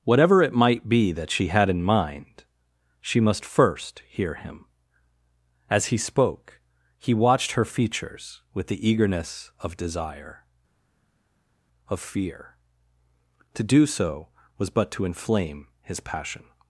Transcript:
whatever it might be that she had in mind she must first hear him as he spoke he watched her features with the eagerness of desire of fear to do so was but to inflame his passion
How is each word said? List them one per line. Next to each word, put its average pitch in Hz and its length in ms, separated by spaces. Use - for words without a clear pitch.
whatever 170 380
it 151 120
might 120 360
be 110 220
that 80 180
she - 180
had 98 220
in 87 140
mind 90 600
she - 200
must 107 260
first - 640
hear 85 240
him - 320
as 104 180
he 120 100
spoke - 640
he - 160
watched 120 380
her 117 140
features - 760
with 95 140
the 104 240
eagerness 101 680
of - 180
desire 80 680
of 95 100
fear - 580
to - 80
do 135 240
so 80 440
was 98 120
but 104 220
to 98 120
inflame 87 640
his - 160
passion - 420